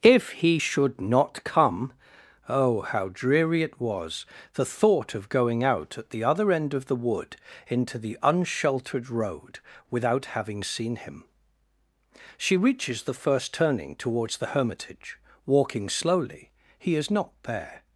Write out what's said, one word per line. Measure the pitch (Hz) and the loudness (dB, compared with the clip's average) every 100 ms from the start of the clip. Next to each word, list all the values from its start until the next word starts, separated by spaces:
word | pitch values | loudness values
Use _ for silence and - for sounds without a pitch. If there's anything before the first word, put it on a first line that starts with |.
If | 226 247 - | 10 8 4
he | - 170 | 0 2
should | 165 - - 139 110 | 2 0 2 0 0
not | 95 127 147 - | 2 2 2 -4
come! | - 165 139 90 135 - - - - _ - | 0 4 4 2 -8 -10 -20 -20 -20 _ -4
Oh, | 131 131 110 | 0 0 0
how | - 110 95 | -2 -4 -4
dreary | 95 123 151 160 165 | -4 2 2 2 0
it | 156 - | -2 -4
was, | 120 98 82 - - - - | -4 -4 -6 -10 -14 -20 -10
the | - | -4
thought | 131 - 220 185 107 | -4 4 4 4 0
of | 110 101 | -8 -2
going | 131 120 117 | 0 2 2
out | 131 104 76 - | 0 0 -4 -12
at | - | -10
the | 113 | -2
other | 117 165 208 | 0 2 2
end | 165 147 | 2 0
of | 139 | -4
the | 131 127 | -2 -2
wood, | 120 101 - - - - - | 0 -2 -4 -16 -20 -20 -4
into | 123 123 120 | -2 -2 -4
the | 110 - | -8 0
unsheltered | 139 175 175 - 151 135 - 131 127 | 2 2 -2 0 0 -2 -4 -8 -4
road, | 117 107 73 - - - - _ | -4 -4 -6 -14 -20 -20 -20 _
without | 123 120 127 - | -2 0 0 -2
having | 113 104 101 | -6 -6 -6
seen | 95 - 113 117 | -8 -4 -4 -6
him. | - 71 - _ _ _ _ _ _ _ _ - - - | -10 -16 -20 _ _ _ _ _ _ _ _ -20 -20 -8
She | - 185 | 2 4
reaches | 233 254 - 113 | 4 0 -4 -4
the | - | -6
first | 123 - 135 - | -2 0 0 0
turning | - 165 120 71 | 0 2 2 -4
towards | - 123 117 113 - | -6 -2 -2 -2 -4
the | 117 | -2
Hermitage, | 143 120 - - - - - _ - - | 0 -2 -4 -14 -16 -18 -20 _ -14 2
walking | 139 135 117 98 | 2 2 -4 -4
slowly, | - 160 185 131 - - _ _ _ | -2 0 0 -2 -10 -20 _ _ _
he | - | -2
is | 156 147 | -2 0
not | 208 165 _ | -2 -2 _
there. | - 110 - - _ | -8 -8 -8 -18 _